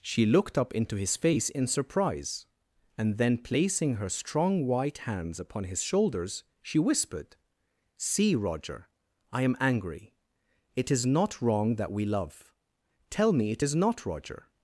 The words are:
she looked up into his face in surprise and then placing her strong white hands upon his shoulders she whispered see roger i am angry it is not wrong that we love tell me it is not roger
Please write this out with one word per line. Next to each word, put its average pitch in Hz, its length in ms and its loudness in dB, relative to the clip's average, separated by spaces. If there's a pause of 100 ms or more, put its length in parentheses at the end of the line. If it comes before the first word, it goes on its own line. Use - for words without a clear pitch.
she - 240 0
looked 151 320 4
up 127 160 -2
into 113 220 -2
his 98 200 -2
face 165 340 0
in 131 180 -2
surprise 135 800 -2 (500)
and 107 200 0
then 120 200 4
placing 147 580 0
her 101 140 -4
strong 170 560 0
white 123 340 0
hands 85 400 -4
upon 98 260 -6
his 92 180 -4
shoulders 127 600 -2 (180)
she - 180 0
whispered 156 560 -2 (600)
see 202 380 2
roger 80 520 -4 (440)
i 127 120 0
am 127 160 2
angry 110 540 -2 (600)
it 127 140 -2
is 123 160 2
not 156 360 2
wrong 110 340 2
that 104 160 -4
we 104 160 -2
love 98 480 -4 (560)
tell 214 220 2
me 110 200 2
it 117 120 -2
is 143 140 0
not 202 300 0
roger - 420 -8 (160)